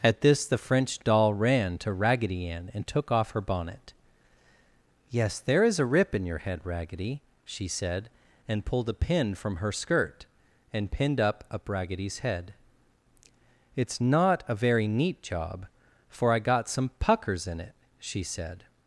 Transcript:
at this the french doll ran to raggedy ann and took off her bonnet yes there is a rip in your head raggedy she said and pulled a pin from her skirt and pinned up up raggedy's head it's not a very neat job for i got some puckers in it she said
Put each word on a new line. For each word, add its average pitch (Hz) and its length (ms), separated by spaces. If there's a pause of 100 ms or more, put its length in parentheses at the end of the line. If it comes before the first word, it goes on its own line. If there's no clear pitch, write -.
at 113 180
this 147 240
the 127 120
french 131 420
doll 110 340
ran 104 460
to 107 140
raggedy 95 560
ann 85 240
and 107 140
took - 240
off 113 200
her 110 100
bonnet 90 520 (1160)
yes 113 300
there 156 240
is 226 140
a 147 80
rip 147 300
in 95 100
your 82 140
head 87 260
raggedy 90 560 (240)
she - 220
said 92 420 (380)
and 107 160
pulled 123 240
a 113 60
pin 139 400
from 98 240
her 101 140
skirt - 520 (480)
and 104 200
pinned 139 280
up 104 300
up - 180
raggedy's 95 520
head 90 340 (1200)
it's - 240
not 160 480
a 123 60
very 113 340
neat 135 340
job 90 440 (420)
for 117 240
i 113 60
got 117 320
some 131 200 (100)
puckers 110 480
in 82 120
it - 140 (240)
she - 240
said 87 440 (200)